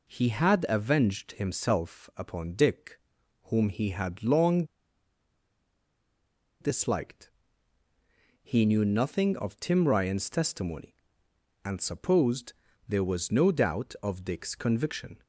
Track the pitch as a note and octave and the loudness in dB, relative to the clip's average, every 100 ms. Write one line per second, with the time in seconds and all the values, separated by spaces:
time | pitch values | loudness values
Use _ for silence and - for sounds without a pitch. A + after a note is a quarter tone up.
0 | _ - B2 G#2+ E3+ G3+ - A2 G#2+ D3+ | _ 0 0 2 2 2 0 -2 0 2
1 | A2 F#2+ - - G2 - - G2 E2 - | 2 0 -10 -6 -6 -4 0 0 -2 -12
2 | - - F#2+ F2 E2+ F#2 D3 - - - | -20 -14 -10 -8 -8 2 2 2 -16 -20
3 | _ _ _ _ - A2+ G#2+ G2 G#2 F#2 | _ _ _ _ -2 0 0 0 -4 -2
4 | F#2+ F#2 A2 D3+ E3+ F3 D#3 _ _ _ | -6 -4 0 4 4 2 -2 _ _ _
5 | _ _ _ _ _ _ _ _ _ _ | _ _ _ _ _ _ _ _ _ _
6 | _ _ _ _ _ _ D3 - - F#2 | _ _ _ _ _ _ -4 -2 -2 -2
7 | - - - _ _ _ _ _ _ _ | -4 -18 -20 _ _ _ _ _ _ _
8 | _ _ _ _ _ A#2+ G#2+ G#2+ G#2 G#2 | _ _ _ _ _ 4 4 4 4 2
9 | C3+ - G3 - G2+ - - F3+ D#3+ G#2+ | 0 0 0 0 -6 -8 0 2 4 2
10 | F#2 G2 - - D#3+ - F2+ D#2 - _ | 2 -2 -2 -4 -4 -4 -6 -6 -12 _
11 | _ _ _ _ _ _ G2 F#2+ - - | _ _ _ _ _ _ -8 -6 -6 -8
12 | - F#3 B2 C3 - _ _ _ - G2+ | 2 4 4 0 -8 _ _ _ -4 -2
13 | F#2 F2+ - A2 F3+ D3 G#2 E2+ - - | 0 -2 0 2 2 2 0 -2 -8 -6
14 | G#2 F#2 F#2 F2 - - A#2+ A#2 D3+ - | -6 -4 -6 -8 -8 -4 0 0 -2 -6
15 | - G2+ | -12 -16